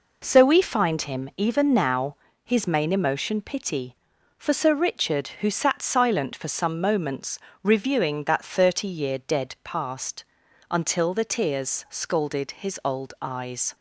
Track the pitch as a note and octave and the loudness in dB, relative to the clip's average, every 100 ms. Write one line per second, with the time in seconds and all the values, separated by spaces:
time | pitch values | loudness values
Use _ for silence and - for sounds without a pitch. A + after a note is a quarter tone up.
0 | _ _ - C4 C4 E4 - A3+ F3+ D#3+ | _ _ 4 6 8 6 4 0 0 0
1 | - C3 C3+ - G#3 A#3 C#4+ A#3+ C#3 B2+ | -4 -6 -6 -2 0 2 4 4 4 0
2 | C#3 - _ _ - A#3+ F#3 D#3 D#3 G3 | -2 -8 _ _ -2 0 2 0 2 2
3 | D3+ C#3 - G#3+ - C4+ - C#3 B2 _ | 0 -2 -2 -4 -4 -8 -4 -6 -6 _
4 | _ _ _ _ - C#4+ D#4 D4 F4 - | _ _ _ _ -2 2 4 4 0 -2
5 | - C#3+ C#3 - G#3 - A3+ - - B3+ | -2 -2 -4 -4 -4 0 -2 -2 -2 2
6 | B3 F#3 C3+ - D#3 - E3 E3 F#3 G#3+ | 2 2 -2 -6 -8 -4 -4 0 0 0
7 | D3+ C#3 - - - - F#3+ G#3+ C4 C#4 | -2 -4 -8 -12 -16 -4 2 2 4 2
8 | D#3+ D3 D3 D#3+ - - F#3 - G3+ E3+ | 2 0 0 -2 0 2 4 2 -6 -4
9 | C#3 C3+ - D3 C3 - - - C3+ C3 | -2 -4 -2 -2 -2 -10 -8 -6 -6 -6
10 | - - - _ _ _ _ E3+ D#3+ - | -10 -10 -20 _ _ _ _ -2 -2 0
11 | E3+ F#3 A3 - F3+ C#3 C3+ - - - | 0 0 -4 -2 -2 -2 -4 -8 -10 -12
12 | - E3 D3 C#3+ C#3 - G3 - C#3 C3 | -2 -2 0 -4 -6 -8 -8 -4 -4 -4
13 | C3+ - C#3 B2+ B2+ B2 - - | -8 -10 -8 -6 -8 -6 -8 -6